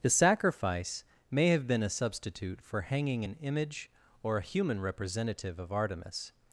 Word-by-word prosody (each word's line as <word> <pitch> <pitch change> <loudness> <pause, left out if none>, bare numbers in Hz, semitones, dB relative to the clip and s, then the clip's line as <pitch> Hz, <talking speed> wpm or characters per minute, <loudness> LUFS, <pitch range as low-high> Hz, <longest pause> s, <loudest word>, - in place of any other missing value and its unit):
The 130 - +4
sacrifice 100 - +5 0.3
may 150 +6 +5
have 160 -7 +4
been 120 -4 +3
a 105 - 0
substitute 95 0 -3
for 105 - -4
hanging 135 +1 -1
an 100 +2 -5
image 150 +1 -3 0.3
or 110 -1 +1
a 100 - -1
human 170 - 0
representative 95 -1 -3
of 90 +1 -9
Artemis. 100 -4 -3
110 Hz, 155 wpm, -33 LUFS, 95-145 Hz, 0.3 s, sacrifice